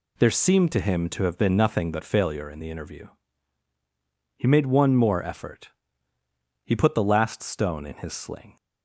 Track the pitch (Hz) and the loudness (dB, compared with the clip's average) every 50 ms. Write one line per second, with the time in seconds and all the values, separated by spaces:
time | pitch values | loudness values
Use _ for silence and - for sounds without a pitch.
0 | _ _ _ _ 127 117 - - - - 190 190 180 165 - 101 80 104 92 85 | _ _ _ _ 2 4 4 2 2 4 4 4 4 2 0 -2 0 0 0 0
1 | 85 82 - - 95 90 82 - 107 95 92 98 110 107 - - 85 82 80 80 | -2 -4 -2 -2 -2 -2 0 0 0 2 4 4 2 2 0 -2 -4 -4 -6 -8
2 | - - - 107 95 80 76 73 73 73 76 78 80 80 80 80 76 71 76 73 | -6 0 0 0 0 0 -4 -8 -10 -12 -12 -12 -10 -10 -10 -10 -12 -14 -16 -18
3 | - - _ _ _ _ _ _ _ _ _ _ _ _ _ _ _ _ _ _ | -18 -20 _ _ _ _ _ _ _ _ _ _ _ _ _ _ _ _ _ _
4 | _ _ _ _ _ _ _ _ - 127 143 151 139 131 127 139 143 135 131 127 | _ _ _ _ _ _ _ _ 0 2 2 2 2 2 2 2 4 4 4 4
5 | 117 107 95 87 85 85 - - - 78 78 _ - - _ _ _ _ _ _ | 4 2 2 0 -4 -6 -10 -10 -14 -16 -16 _ -20 -20 _ _ _ _ _ _
6 | _ _ _ _ _ _ _ _ _ _ _ _ _ - 120 110 - 151 - 113 | _ _ _ _ _ _ _ _ _ _ _ _ _ -4 0 2 2 2 2 0
7 | 101 101 104 107 113 110 - - - - - - 110 90 82 76 73 73 73 - | 0 2 2 2 2 0 -4 -12 -12 -12 -4 -4 -4 -4 -2 -6 -10 -12 -12 -10
8 | - 85 - - - - 80 - - 98 _ _ _ _ _ _ | -12 -10 -10 -12 -12 -12 -14 -14 -16 -20 _ _ _ _ _ _